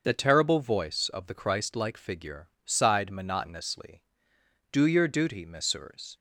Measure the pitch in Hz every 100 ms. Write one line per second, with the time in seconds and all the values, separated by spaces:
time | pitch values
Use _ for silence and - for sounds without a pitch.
0 | - 120 139 147 151 160 120 104 78 -
1 | - - 92 - 104 98 - 117 110 -
2 | - 87 78 73 80 _ - - 120 104
3 | 98 95 92 95 - 85 - - - -
4 | _ _ _ _ _ _ _ 139 151 170
5 | 165 143 160 101 82 82 - 78 67 -
6 | - -